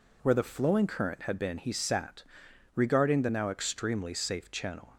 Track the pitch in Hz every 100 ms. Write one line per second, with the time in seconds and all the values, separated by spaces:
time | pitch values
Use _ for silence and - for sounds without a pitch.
0 | _ _ 139 123 - - 139 208 208 -
1 | 92 82 - 98 95 85 123 104 - 104
2 | 80 - - - - - _ - 120 135
3 | 143 147 123 110 104 98 - - 110 110
4 | 87 85 - 90 - - 98 82 -